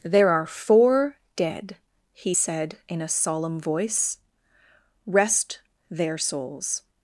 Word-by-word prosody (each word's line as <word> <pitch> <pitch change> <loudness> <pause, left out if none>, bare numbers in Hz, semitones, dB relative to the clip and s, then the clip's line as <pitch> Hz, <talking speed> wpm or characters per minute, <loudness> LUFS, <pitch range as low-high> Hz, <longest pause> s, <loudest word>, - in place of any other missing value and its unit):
'There 200 +3 +5
are 160 -1 +1
four 255 - +4 0.2
dead,' 190 +3 -5 0.4
he 185 - -5
said, 160 -3 0
in 170 -2 -6
a 160 - -7
solemn 160 0 -1
voice. 175 +8 -1 0.9
'Rest 200 +1 +2 0.3
their 160 -2 -4
souls. 140 -3 -3
170 Hz, 110 wpm, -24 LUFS, 160-205 Hz, 0.9 s, There